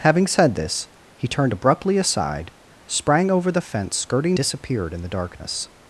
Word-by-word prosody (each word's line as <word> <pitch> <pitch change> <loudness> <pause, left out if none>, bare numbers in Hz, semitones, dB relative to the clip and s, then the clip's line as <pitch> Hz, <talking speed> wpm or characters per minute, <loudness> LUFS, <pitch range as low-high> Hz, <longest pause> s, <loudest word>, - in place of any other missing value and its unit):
Having 170 +4 +5
said 180 -3 +4
this, 80 0 -3 0.3
he - - -4
turned 135 -3 0
abruptly 165 +9 +2
aside, 80 - -1 0.3
sprang 155 +6 +2
over 185 -1 +2
the 180 - +1
fence 100 - -4
skirting 155 +9 +1
disappeared 125 - -2
in 85 - -10
the 90 +3 -8
darkness. 90 -1 -6
140 Hz, 165 wpm, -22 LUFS, -, 0.3 s, Having